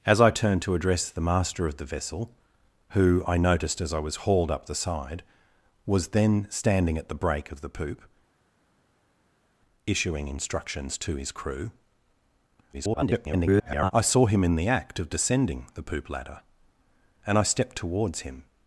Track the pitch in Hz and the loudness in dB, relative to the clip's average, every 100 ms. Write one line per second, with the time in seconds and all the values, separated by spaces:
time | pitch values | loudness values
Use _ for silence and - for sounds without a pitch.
0 | - 107 113 - 107 92 - 87 92 87 | 4 6 6 6 2 2 0 0 2 0
1 | - - 82 90 90 - 82 71 71 - | -2 -4 0 2 0 -2 -4 -4 -8 -8
2 | - 80 113 _ _ _ _ _ _ 101 | -8 -8 -10 _ _ _ _ _ _ 4
3 | 92 90 87 87 90 87 80 - 82 80 | 6 6 4 4 4 4 0 -4 -4 -4
4 | 76 - - 95 82 71 - 73 95 80 | -4 -4 0 2 2 -4 -6 -8 -4 -6
5 | 65 85 - _ _ _ _ _ - 98 | -6 -12 -14 _ _ _ _ _ 0 0
6 | 82 110 107 104 101 - 113 95 85 80 | 2 2 4 2 0 -2 2 2 2 0
7 | - 76 87 76 - 76 73 - 76 65 | -6 -4 -2 -2 -6 -12 -12 -8 -8 -8
8 | - _ _ _ _ _ _ _ _ _ | -16 _ _ _ _ _ _ _ _ _
9 | _ _ _ _ _ _ _ _ - 98 | _ _ _ _ _ _ _ _ -4 -2
10 | 98 78 71 69 - - - 78 67 - | -2 -4 -6 -8 -6 -6 -6 -8 -8 -6
11 | - 71 69 - 76 67 110 _ _ _ | -6 -6 -6 -8 -8 -6 -8 _ _ _
12 | _ _ _ _ _ _ _ 69 98 113 | _ _ _ _ _ _ _ -8 -4 0
13 | 143 - 73 87 87 101 - 73 95 117 | 0 0 0 0 4 2 2 -2 0 2
14 | - 127 117 104 87 82 92 123 - - | 2 4 4 4 4 2 2 -2 -4 -10
15 | 82 80 - 127 113 65 65 - 73 76 | -6 -4 0 0 0 -4 -10 -14 -8 -8
16 | - 67 64 69 _ _ _ _ _ _ | -6 -10 -10 -16 _ _ _ _ _ _
17 | _ _ - 104 101 - 117 - 85 92 | _ _ 0 2 2 0 -2 -4 -4 -2
18 | 110 80 67 65 - _ | -2 -4 -12 -16 -20 _